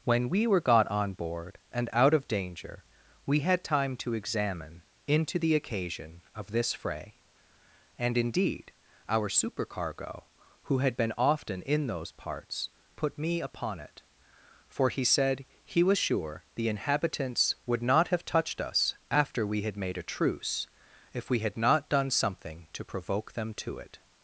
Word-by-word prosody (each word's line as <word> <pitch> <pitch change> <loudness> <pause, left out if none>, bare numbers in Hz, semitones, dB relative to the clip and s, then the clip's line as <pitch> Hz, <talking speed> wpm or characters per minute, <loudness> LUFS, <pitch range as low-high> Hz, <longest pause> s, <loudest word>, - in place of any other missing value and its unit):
When 120 0 +2
we 215 +5 +2
were 195 -5 +5
got 115 -6 +6
on 100 -1 -1
board 85 +1 -7
and 120 -1 -2
out 135 +6 +7
of 140 -3 0
danger, 90 -5 -5 0.4
we 145 +2 +3
had 180 +3 +2
time 140 -3 +1
to 120 -1 -3
examine 100 -7 -3 0.2
into 155 +3 +2
the 165 -2 +2
occasion 90 - -3
of 105 -2 -9
this 115 +3 +1
fray; - - -7 0.8
and 120 0 0
indeed 120 -1 0 0.4
our 110 -1 +1
supercargo, - - -1 0.4
who 135 - +1
had 130 -2 +1
been 115 -2 +1
often 125 -8 +1
in 150 +5 0
those 85 -10 -5
parts, - - -6 0.2
put 150 -1 -3
me 170 +2 -1
upon - - -6
it; - - -16 0.7
for 130 -1 +1
he 130 - -2
said 135 +1 +4 0.2
he 170 - +3
was 195 +2 +4
sure 75 -2 -1
the 115 -1 0
inhabitants 140 +3 +1
would 120 -1 0
not 140 +8 +5
have 175 -1 -1
touched 165 -1 0
us - - +2 0.2
after 140 -6 +2
we 105 0 -1
had 105 -1 -4
made 90 -2 -4
a - - -7
truce, - - -1 0.5
if - - -7
we 125 - +2
had 110 -1 -3
not 140 +7 +4
done 140 -1 +2
something 85 -9 -1
to - - -6
provoke 100 +3 -5
them 110 -1 -5
to - - -7
it. - - -14
120 Hz, 165 wpm, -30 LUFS, 105-145 Hz, 0.8 s, out